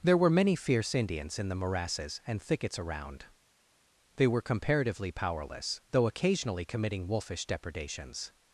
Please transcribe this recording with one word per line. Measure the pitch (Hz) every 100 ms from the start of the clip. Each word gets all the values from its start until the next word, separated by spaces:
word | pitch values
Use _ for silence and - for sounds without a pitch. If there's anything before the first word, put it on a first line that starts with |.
There | 170 180
were | 175
many | 170 202
fierce | 170 - 120 107
Indians | 135 104 80 76 -
in | 98
the |
morasses | 92 92 92 85 - 76 -
and | - 107
thickets | - 160 110 -
around. | 82 76 71 67 - _ _ _ _ _ _ _ _
They | - 131
were | 117
comparatively | - 104 - 147 120 98 95
powerless, | - 92 82 73 - - - _
though | 131 117
occasionally | - 180 190 120 90
committing | 87 113 110 101 87
wolfish | 110 - 87
depredations. | - 87 87 80 73 - 67 62 - _ _